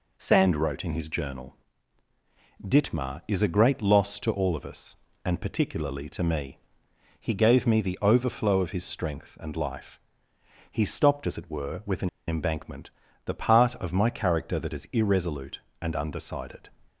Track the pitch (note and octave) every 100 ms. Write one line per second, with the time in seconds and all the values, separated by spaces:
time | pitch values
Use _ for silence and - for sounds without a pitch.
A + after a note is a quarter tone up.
0 | _ _ - G2 F#2+ D2+ D2+ C#2+ F2 D2+
1 | D2+ - C#2+ C2 C2 _ _ _ _ _
2 | _ _ _ _ _ _ G2 C3 D3 D#2+
3 | C2+ D2 - F#2+ G2 F#2+ A#2+ C3+ G2+ G#2
4 | G2 - - G2+ F#2 D#2 D2+ - - -
5 | _ _ F#2 E2+ - - D3+ E2+ D2 C#2
6 | C#2+ - E2+ D#2+ C#2 - _ _ _ _
7 | _ _ - G2+ A2 B2 A#2+ A2 F#2+ F2+
8 | G2+ B2 B2 - G#2 F#2+ F2+ F#2 - -
9 | D#2 C#2+ - - D#2+ D#2 C#2+ C2+ - -
10 | _ _ _ _ _ _ _ - G2+ -
11 | D3 C#3+ F#2 - D#2+ D2+ C#2+ F2 G#2 F#2
12 | F#2 _ - E2 D#2+ D#2+ - C#2+ - _
13 | _ _ - - - A2+ B2 - E2 F2+
14 | A2+ - F#2 E2 - E2 D#2 D#2 - A#2
15 | G#2 F#2+ E2+ D2 C#2 - _ _ E2 D2
16 | D#2 D2+ - C#2+ C2 - - _ _ _